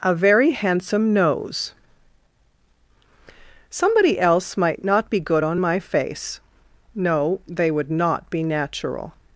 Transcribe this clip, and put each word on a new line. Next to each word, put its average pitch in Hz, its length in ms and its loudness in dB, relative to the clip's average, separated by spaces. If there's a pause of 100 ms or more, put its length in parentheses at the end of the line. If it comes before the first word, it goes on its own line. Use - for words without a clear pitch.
A 185 120 2
very 208 380 4
handsome 208 600 0
nose - 640 0 (1900)
somebody 392 500 2
else 180 380 2
might 170 260 -2
not 202 280 0
be 208 80 0
good 156 260 0
on 165 180 -2
my 185 200 0
face. - 600 -6 (540)
No, 175 540 0
they 170 220 0
would 151 200 -2
not 160 380 -2
be 165 140 -4
natural." 151 760 -6 (180)